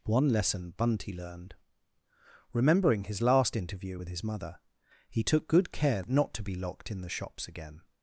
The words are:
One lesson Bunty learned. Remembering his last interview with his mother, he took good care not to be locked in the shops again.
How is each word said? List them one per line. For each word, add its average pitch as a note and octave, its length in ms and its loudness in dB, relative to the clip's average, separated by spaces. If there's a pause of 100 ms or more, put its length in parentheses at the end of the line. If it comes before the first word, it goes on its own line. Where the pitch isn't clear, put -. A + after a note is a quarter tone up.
One B2+ 260 4
lesson G2 420 0
Bunty A2 420 -2
learned. F2 420 -10 (960)
Remembering C3+ 500 4
his F2+ 180 -6
last B2 340 4
interview F#2 440 -6
with F2+ 120 -8
his F2 140 -6
mother, F#2 380 -6 (500)
he A2+ 120 0
took - 240 2
good F3 240 4
care A#2 360 0
not C3+ 280 2
to G2 80 -6
be F#2 120 -2
locked F2+ 360 -6
in F#2+ 100 -4
the F2 80 -8
shops - 400 -10
again. D#2 340 -14 (200)